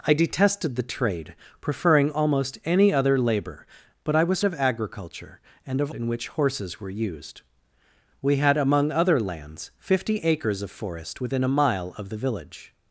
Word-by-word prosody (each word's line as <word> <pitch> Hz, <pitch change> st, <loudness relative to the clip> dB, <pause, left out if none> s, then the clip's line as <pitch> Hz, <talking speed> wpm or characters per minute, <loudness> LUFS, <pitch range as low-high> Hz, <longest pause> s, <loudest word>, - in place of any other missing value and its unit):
I 150 Hz, -, +6 dB
detested 165 Hz, -3 st, +2 dB
the 125 Hz, -, 0 dB
trade, 110 Hz, -, -4 dB, 0.3 s
preferring 150 Hz, 0 st, +3 dB
almost 145 Hz, -3 st, 0 dB
any 190 Hz, +5 st, +5 dB
other 135 Hz, -1 st, +3 dB
labor; 115 Hz, -4 st, -2 dB, 0.4 s
but 150 Hz, -, 0 dB
I 160 Hz, -, +6 dB
was 185 Hz, +2 st, 0 dB
of 200 Hz, -, +3 dB
agriculture, 115 Hz, -, -4 dB, 0.3 s
and 130 Hz, +1 st, -2 dB
of 145 Hz, 0 st, -1 dB
in 120 Hz, -, -6 dB
which 120 Hz, 0 st, -3 dB
horses 135 Hz, -, -2 dB
were 95 Hz, -2 st, -8 dB
used. 95 Hz, -8 st, -6 dB, 0.8 s
We 140 Hz, +1 st, +3 dB
had, 145 Hz, +1 st, +4 dB
among 145 Hz, +1 st, +3 dB
other 170 Hz, -4 st, +3 dB
lands, 85 Hz, -4 st, -7 dB
fifty 190 Hz, +3 st, 0 dB
acres 155 Hz, -, 0 dB
of 100 Hz, -, -6 dB
forest 85 Hz, +2 st, -8 dB
within 130 Hz, +1 st, -1 dB
a 130 Hz, +1 st, +1 dB
mile 100 Hz, -12 st, +1 dB
of 100 Hz, -2 st, -9 dB
the 110 Hz, -, -6 dB
village. 115 Hz, -2 st, -6 dB
135 Hz, 165 wpm, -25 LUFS, 105-150 Hz, 0.8 s, I